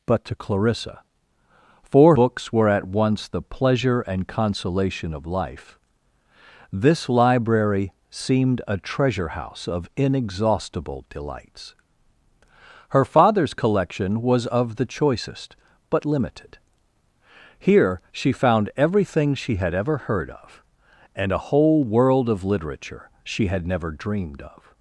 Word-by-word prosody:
But - - +1
to - - -8
Clarissa, 105 +3 -3 0.8
for 150 +3 +8
books 125 -1 +1
were 110 -2 +4
at 100 -2 +1
once 105 +1 -1
the - - -6
pleasure 130 -1 +1
and 95 -2 -6
consolation 95 -5 -3
of 75 +1 -12
life, 85 -7 -7 0.9
this 140 - +2
library 115 -5 +2 0.2
seemed 130 -2 0
a 105 - -3
treasure 100 - -2
house - - -11
of 85 +1 -6
inexhaustible 110 - -2
delights. 70 -1 -14 1.2
Her 135 -1 +4
father's 165 - +4
collection 105 0 -1
was 125 -1 +1
of 120 -3 -1
the 130 - -2
choicest, 135 -4 -3 0.3
but - - 0
limited. 150 -6 -4 1.0
Here 95 - +4
she 135 - 0
found 115 -6 +2
everything 155 -2 +2
she 120 -3 -4
had 90 -1 -3
ever 150 +12 -1
heard 125 - -4
of, - - -22 0.5
and 95 -1 -3
a - - -4
whole 155 +1 +4
world 125 +2 +3
of 100 -4 -2
literature 95 -6 -6
she - - -2
had 95 -3 -4
never 85 -3 -4
dreamed 85 -3 -7
of. - - -21
110 Hz, 125 wpm, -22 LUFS, 95-130 Hz, 1.2 s, for